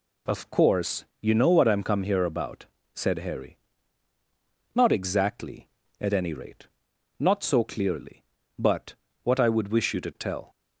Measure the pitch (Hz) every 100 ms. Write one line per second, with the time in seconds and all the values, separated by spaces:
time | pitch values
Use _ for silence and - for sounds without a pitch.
0 | _ _ - 104 - - 151 92 87 -
1 | - _ 110 110 139 175 120 101 101 101
2 | 95 95 87 82 65 - - _ _ -
3 | 101 85 90 71 65 - _ _ _ _
4 | _ _ _ _ _ _ _ 240 240 110
5 | 92 95 101 - 73 - - _ _ _
6 | 104 98 87 71 - - - _ _ _
7 | _ _ 156 202 - 127 110 - 98 78
8 | - - _ _ _ - 113 87 - -
9 | _ _ - 127 120 113 101 113 - 92
10 | 85 - 104 76 - _ _ _